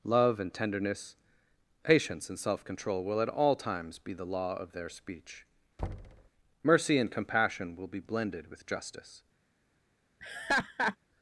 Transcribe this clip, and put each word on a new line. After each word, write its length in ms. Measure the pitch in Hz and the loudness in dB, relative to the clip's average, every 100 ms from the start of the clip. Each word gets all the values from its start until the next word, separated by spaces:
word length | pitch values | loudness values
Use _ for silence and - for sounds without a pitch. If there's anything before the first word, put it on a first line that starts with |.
Love 360 | 104 120 123 107 | 4 6 6 4
and 120 | 90 | -4
tenderness, 640 | - 110 101 101 101 - - _ _ _ _ _ _ | -2 -2 0 -2 -2 -8 -20 _ _ _ _ _ _
patience 440 | - 160 - 85 - | 6 6 6 -6 -6
and 100 | 95 | -4
self 240 | 110 95 | 0 -2
control, 400 | - 92 - 95 | -2 -6 -2 -2
will 180 | 92 107 | 0 0
at 80 | 113 | 0
all 260 | - 147 | 4 4
times 440 | 131 117 90 82 - | 4 0 -4 -6 -10
be 140 | 104 | -10
the 120 | 90 | -6
law 300 | 90 92 92 | -2 -2 -2
of 160 | 95 90 | -4 -6
their 180 | 90 85 | -8 -8
speech. 560 | - - 85 - - - _ _ - - - - - - _ _ _ | -10 -10 -10 -12 -18 -20 _ _ -8 -8 -8 -14 -20 -20 _ _ _
Mercy 340 | 147 160 - 143 | 4 4 6 2
and 140 | 110 | 2
compassion 640 | - 104 113 110 - 90 | -2 0 2 2 0 -10
will 140 | 85 92 | -8 -8
be 100 | 101 | -10
blended 480 | 90 110 107 87 82 | -4 -4 -2 -6 -12
with 180 | 87 | -18
justice. 580 | - - - - - - _ _ _ _ _ _ _ _ _ _ - - - 269 - - 220 - _ _ | -8 -8 -6 -14 -18 -20 _ _ _ _ _ _ _ _ _ _ -14 -12 0 0 0 -2 -2 -2 _ _